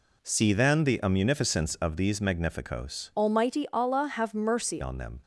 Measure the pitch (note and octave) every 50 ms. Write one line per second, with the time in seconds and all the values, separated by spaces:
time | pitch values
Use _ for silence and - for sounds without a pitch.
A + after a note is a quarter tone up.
0 | _ _ _ _ _ - - - A2+ - G#3 G2 B2+ C#3+ D3 D#3+ D#3+ C#3 A#2 -
1 | - F#2+ F#2+ F#2+ F#2+ A#2 D3 - A#2+ - - E2 D#2 D#2 - - F2 E2 D#2 E2
2 | F#2+ G2+ G#2 G2+ G#2 G2 F2+ E2+ E2 D#2+ - - - - - A#1+ B1 - - -
3 | - - _ G#3 G#3 G#3+ G#3+ A3 A#3 B3+ - D4+ C#4+ - - A3+ B3 B3 C4 C4+
4 | D4 C#4+ B3+ A3+ A3+ G#3+ G#3+ G#3+ G#3+ A3 A#3 A#3 - - E3+ D3+ - B1+ B1+ C2
5 | A#2+ - A1+ B1 -